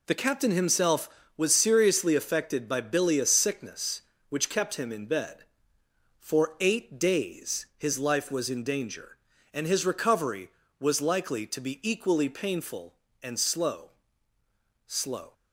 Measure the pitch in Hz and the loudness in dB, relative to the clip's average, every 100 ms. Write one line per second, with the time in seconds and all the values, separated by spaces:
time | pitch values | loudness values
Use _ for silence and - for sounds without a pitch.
0 | - 160 254 277 254 180 180 - 175 151 | -2 -2 0 2 2 2 2 4 4 2
1 | - - _ - 156 - 220 226 214 - | -2 -16 _ -4 2 4 6 6 6 4
2 | 175 147 - 160 156 135 113 127 113 165 | 2 2 2 -2 0 -6 -2 -4 0 2
3 | 180 147 120 - 208 - 101 - - - | 4 2 4 2 2 -2 -14 -8 -8 -8
4 | _ _ _ 143 - 214 202 - 120 107 | _ _ _ -4 0 0 -2 -4 -6 -8
5 | 104 151 - - - _ _ _ _ _ | -4 -4 -4 -12 -20 _ _ _ _ _
6 | _ _ - 156 156 - 190 226 - 131 | _ _ 0 2 2 2 2 2 -4 0
7 | 175 175 95 - - - - _ 147 131 | 2 2 -2 -10 -8 -8 -8 _ -4 -2
8 | 143 147 - 135 120 123 117 139 113 - | 0 0 0 -4 -2 -4 -2 -4 -6 -12
9 | - - _ _ _ 147 160 190 180 - | -18 -20 _ _ _ -6 0 2 0 0
10 | 220 214 143 98 90 _ _ _ 139 143 | 2 2 0 -4 -10 _ _ _ 0 2
11 | 147 190 185 120 107 - 131 139 220 220 | 0 -2 -2 -6 -6 -8 -8 -6 -4 -2
12 | 190 165 139 - 202 175 - 101 87 _ | 2 2 2 -2 -4 -4 -6 -12 -12 _
13 | _ _ 127 117 - 160 160 90 - _ | _ _ -10 -4 -2 0 -2 -4 -14 _
14 | _ _ _ _ _ _ _ _ _ - | _ _ _ _ _ _ _ _ _ -6
15 | 135 117 80 _ _ | -6 -8 -10 _ _